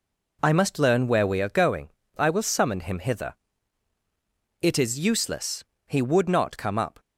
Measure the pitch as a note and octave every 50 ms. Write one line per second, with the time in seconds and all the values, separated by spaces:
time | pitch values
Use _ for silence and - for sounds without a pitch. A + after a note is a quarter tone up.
0 | _ _ _ _ _ _ _ _ - D3+ D#3 E3+ G3 G3 - - D3 B2+ A#2+ B2
1 | B2+ A#2+ A#2+ G#2+ G#2 F#2+ G2 F#2+ G2 G#2 - F#3 F3+ D3+ G#2 D#2 C#2+ - _ _
2 | _ _ _ - - D#3 D#3+ G#3 A3+ - - - G3+ C#3 G2+ F#2 - - F#2 F2
3 | - C3+ A#2+ - C#2+ B1 - _ _ _ _ _ _ _ _ _ _ _ _ _
4 | _ _ _ _ _ _ _ _ _ _ _ _ - E3+ - - C3 A2+ A#2+ C#3
5 | D#3+ A3 A#3 - - - D#2+ C#2 - - - - - _ _ _ _ _ - C#3
6 | B2 B2 D#3 F#3+ F#3+ E3+ F3+ D#3+ G#2 - - - - G#2+ G2 A2 G#2 D#2 _ -
7 | _ _ _